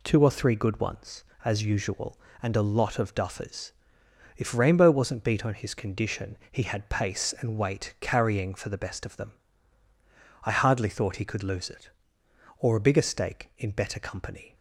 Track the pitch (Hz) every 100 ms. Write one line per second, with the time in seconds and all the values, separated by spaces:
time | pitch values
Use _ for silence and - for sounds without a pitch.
0 | - 156 143 - 131 107 113 104 95 90
1 | - - - _ 117 107 107 101 - 98
2 | - - - - 120 110 104 110 107 -
3 | 98 - 95 - - - - _ _ _
4 | _ _ - - - 120 131 175 175 139
5 | 123 123 120 107 113 101 104 - 101 92
6 | 110 - 101 104 _ - 107 104 - -
7 | 98 - - - 117 110 98 98 - -
8 | - 123 113 101 92 92 107 101 95 -
9 | - - 107 _ _ _ _ _ _ _
10 | _ _ - _ - 107 131 127 104 -
11 | 101 - 104 104 95 92 - - - _
12 | _ _ _ _ - _ 123 110 113 147
13 | - - 92 - - _ 110 - 101 -
14 | - 95 - - - _